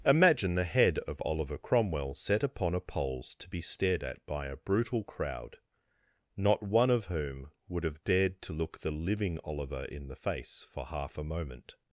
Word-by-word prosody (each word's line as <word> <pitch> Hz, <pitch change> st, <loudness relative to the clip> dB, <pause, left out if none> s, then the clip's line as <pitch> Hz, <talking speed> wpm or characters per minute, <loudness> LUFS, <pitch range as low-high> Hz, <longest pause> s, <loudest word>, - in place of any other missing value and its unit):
Imagine 135 Hz, -, +7 dB
the 90 Hz, -, +3 dB
head 85 Hz, -, +5 dB
of -, -, -7 dB
Oliver 75 Hz, -2 st, -2 dB
Cromwell 80 Hz, -, +1 dB
set 105 Hz, +1 st, +2 dB
upon 100 Hz, -11 st, 0 dB
a 90 Hz, -, +2 dB
poles 65 Hz, -7 st, -4 dB
to -, -, -11 dB
be 90 Hz, -1 st, -5 dB
stared 90 Hz, -1 st, +2 dB
at -, -, -7 dB
by 75 Hz, -2 st, -4 dB
a 70 Hz, -, -6 dB
brutal 115 Hz, -, +1 dB
crowd, -, -, -6 dB, 0.8 s
not 105 Hz, +2 st, +3 dB
one 115 Hz, +5 st, +5 dB
of 120 Hz, -4 st, +4 dB
whom 75 Hz, -5 st, -4 dB, 0.2 s
would 90 Hz, -1 st, -3 dB
have 80 Hz, -1 st, -3 dB
dared 95 Hz, -1 st, +3 dB
to -, -, -6 dB
look 80 Hz, +1 st, -4 dB
the -, -, -2 dB
living 85 Hz, +3 st, -1 dB
Oliver 75 Hz, -3 st, -5 dB
in 70 Hz, -1 st, -9 dB
the 65 Hz, -, -9 dB
face -, -, -4 dB
for -, -, -8 dB
half 75 Hz, -3 st, -6 dB
a 75 Hz, -, -3 dB
moment! 75 Hz, -6 st, -6 dB
85 Hz, 185 wpm, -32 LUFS, 75-100 Hz, 0.8 s, Imagine